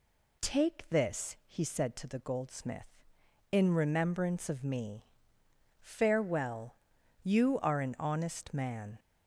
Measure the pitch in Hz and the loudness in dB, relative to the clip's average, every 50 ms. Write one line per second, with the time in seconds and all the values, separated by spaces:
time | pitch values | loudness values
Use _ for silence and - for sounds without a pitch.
0 | _ _ _ _ _ _ _ _ - - - 277 302 339 - - - - 165 156 | _ _ _ _ _ _ _ _ -6 0 2 2 2 2 0 -6 -6 0 2 2
1 | 123 101 101 - - - - _ _ _ - - 160 - - - 143 123 - - | 2 2 -2 -6 -8 -8 -12 _ _ _ -4 -4 -4 -2 0 -2 -2 -2 -2 -8
2 | - 131 - 127 _ - 127 127 131 131 - - - 123 - - - - - - | -10 -8 -10 -8 _ -4 -4 -4 -4 -8 -12 -10 -8 -8 -8 -8 -12 -18 -20 -20
3 | _ - _ _ _ _ _ _ _ _ - 202 190 185 175 165 156 147 151 160 | _ -20 _ _ _ _ _ _ _ _ 2 4 4 4 4 4 2 2 2 2
4 | 165 175 175 180 180 175 175 180 - - 156 127 131 139 135 123 113 104 104 110 | 2 0 0 0 0 0 -2 -2 -4 -6 -6 -4 -4 -4 -4 -4 -4 -6 -10 -12
5 | - _ _ _ _ _ _ _ _ _ _ _ _ _ _ _ - - - - | -16 _ _ _ _ _ _ _ _ _ _ _ _ _ _ _ -20 -18 0 2
6 | 226 214 214 220 214 180 170 156 135 123 117 113 113 120 - _ _ _ _ _ | 4 4 4 4 2 0 0 0 0 0 -4 -6 -10 -12 -16 _ _ _ _ _
7 | _ _ _ _ _ 185 202 220 240 262 277 - - 156 147 143 139 127 123 - | _ _ _ _ _ 4 4 6 6 4 2 2 2 2 2 2 0 -2 -2 -2
8 | 156 151 151 156 165 165 - - - - - 143 131 127 117 110 104 104 107 117 | -2 0 0 0 -2 -2 -4 -8 -10 -6 -4 -2 -2 -2 -4 -6 -10 -10 -12 -14
9 | _ _ _ _ _ | _ _ _ _ _